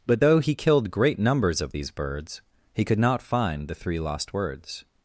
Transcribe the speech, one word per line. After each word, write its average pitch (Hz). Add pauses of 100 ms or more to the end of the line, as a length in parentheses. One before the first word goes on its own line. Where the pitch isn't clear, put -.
But 117
though 151
he 147
killed 139
great 123
numbers 107
of 76
these 71
birds, 73 (320)
he 110
could 107
not 120
find 82
the 82
three 85
lost 78
words. 78 (200)